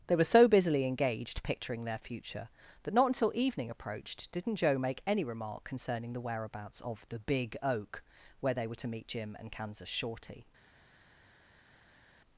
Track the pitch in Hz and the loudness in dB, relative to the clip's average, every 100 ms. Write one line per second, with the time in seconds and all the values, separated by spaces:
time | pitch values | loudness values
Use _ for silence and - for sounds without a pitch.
0 | - 170 165 233 240 208 180 143 131 131 | 2 6 10 10 10 8 6 2 0 0
1 | 135 113 120 - - - - 117 117 113 | 0 -2 -6 -8 -6 -6 -6 -6 -6 -8
2 | - 117 - 107 110 _ - - - 214 | -8 -10 -10 -12 -12 _ -20 -12 0 4
3 | 262 254 220 233 262 196 117 - 110 107 | 4 2 0 2 -2 -2 -8 -8 -8 -8
4 | - - - 175 226 214 160 135 131 131 | -10 -12 -10 -8 -6 0 2 2 -2 -4
5 | - 214 131 113 107 107 - 131 - 117 | -2 -2 -2 -6 -8 -10 -8 -6 -4 -4
6 | 117 120 120 113 110 107 104 - 123 110 | -6 -8 -6 -6 -6 -10 -8 -8 -8 -10
7 | - 113 107 135 120 - 139 120 104 - | -10 -10 -2 -2 -2 -4 -2 -2 -4 -16
8 | _ - - - 135 123 113 117 123 113 | _ -20 -20 -4 -2 -2 -4 -6 -6 -8
9 | - 117 107 107 110 - 107 107 92 - | -8 -8 -8 -10 -12 -10 -8 -8 -6 -4
10 | 120 113 - - - - - - - - | -4 -8 -14 -16 -20 -20 -20 -20 -20 -20
11 | - - - - - - - - - - | -20 -20 -20 -20 -20 -20 -20 -20 -20 -20
12 | - - _ | -20 -20 _